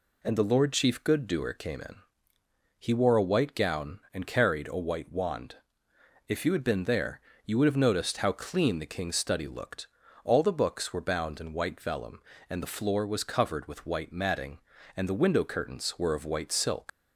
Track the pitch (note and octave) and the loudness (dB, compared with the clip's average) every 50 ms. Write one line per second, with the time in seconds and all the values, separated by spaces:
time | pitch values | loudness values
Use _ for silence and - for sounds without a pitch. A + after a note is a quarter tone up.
0 | _ _ _ _ - B2 A2 G#2+ G#2 G2+ A#2+ C3 C#3+ C#3+ C3+ - - B2+ A#2+ - | _ _ _ _ -2 0 2 2 4 4 6 4 4 2 2 2 2 2 2 2
1 | _ - D#3 D3+ B2+ G2 F2+ D2+ C2 - - _ - E2+ D2 - - - - - | _ 2 2 2 2 -2 -2 -2 -2 -4 -6 _ -8 -8 -8 -8 -10 -12 -14 -16
2 | _ _ _ _ _ _ _ _ _ _ _ _ _ _ _ _ - - A#2+ A#2 | _ _ _ _ _ _ _ _ _ _ _ _ _ _ _ _ -2 0 2 4
3 | B2 B2 A#2 A2 G2 F2+ G2 A2+ C#3+ C#3+ _ - G#2 F2+ D#2+ D2+ D2 C#2+ E2 - | 6 6 6 6 4 4 4 2 2 0 _ 0 0 0 0 -2 -4 -8 -12 -14
4 | _ _ - F#2+ F2+ - - B2 A#2+ G2+ D#2+ D2+ D2 - - F2+ F2 E2 E2 E2 | _ _ -8 -8 -8 -2 2 4 4 4 2 -2 -6 -6 -6 -4 -2 -2 -4 -4
5 | E2 - D2+ F#2 F#2 F2 C#2+ A#1 B1+ C2 - - _ _ _ _ _ _ _ _ | -6 -6 -4 -4 -2 -2 -4 -6 -10 -14 -20 -20 _ _ _ _ _ _ _ _
6 | _ _ _ _ _ - G#2+ - - D3 F#3+ E3+ C3 B2 G#2+ F#2 F2+ A#2+ A#2+ G2+ | _ _ _ _ _ -6 -6 -2 0 0 0 2 0 0 0 0 0 0 0 0
7 | C#2 B1 - - _ - _ _ _ - G#2+ A#2+ D3 D3+ C#3 C#3 C3+ B2 G2+ F2 | 0 -4 -8 -12 _ -20 _ _ _ -2 2 4 4 4 4 4 4 4 4 2
8 | E2 - - - - G2+ F#2 - - - - F#3 E3+ B2+ F2+ D#2+ D#2 - - - | 0 -2 -4 0 0 0 0 -2 -8 -4 0 2 2 2 2 0 -6 -8 -6 -6
9 | F2+ E2+ - - - - F#2+ E2+ D2+ C2+ B1 B1 - - - - - _ _ _ | -6 -2 -2 -4 -2 -2 -2 -2 -4 -8 -8 -10 -10 -10 -12 -16 -16 _ _ _
10 | _ - - - _ - A#2 C#3 D#3+ G3+ F3+ D3+ A2+ E2+ - - - - - F2+ | _ -20 -20 -12 _ 4 4 6 6 4 2 2 2 2 0 -4 -8 -6 -6 -4
11 | D#2+ - F2+ F2 E2 D#2+ D2 - E2 D#2+ D#2 E2 E2+ F2+ - - - F#2+ D#2 C2+ | -2 -2 -2 -2 -2 -4 -6 -8 -10 -8 -4 -2 -2 -2 -4 -6 -6 -4 -4 -4
12 | A#1+ A1 D2 - _ - - - - _ F#2 F2+ - - - - G#2 G#2 G2 G#2 | -6 -10 -16 -18 _ -20 -20 -20 -12 _ -6 -6 -6 -6 -6 -4 -2 0 0 0
13 | G#2+ G2+ G#2 G2+ - - - - A#2 - E2 D2+ - - F2 - - D#2+ E2+ D#2+ | 0 -2 -4 -4 -4 -2 0 0 0 0 -2 -8 -8 -8 -14 -12 -6 -4 -4 -4
14 | D#2+ - - F2+ F#2+ G2 F2+ - C2+ C#2+ C#2+ - _ _ - - - - - - | -4 -6 -4 -2 0 0 0 -2 -4 -10 -12 -16 _ _ -20 -20 -20 -12 -6 -4
15 | F#2+ F#2 F#2+ G#2 D#3 F#3+ E3 G2+ E2 - - F2+ - A#1+ B1+ - - - - - | -2 -2 2 2 2 4 4 2 0 0 -4 -6 -6 -6 -8 -6 -6 -6 -4 -2
16 | F2 E2+ D#2 D2 C#2+ D2+ D#2+ D#2 D#2 - - - - - D#2+ - - - _ _ | 0 0 0 -2 -2 -4 -4 -4 -4 -2 -2 -2 0 0 -2 -4 -6 -14 _ _
17 | _ _ _ | _ _ _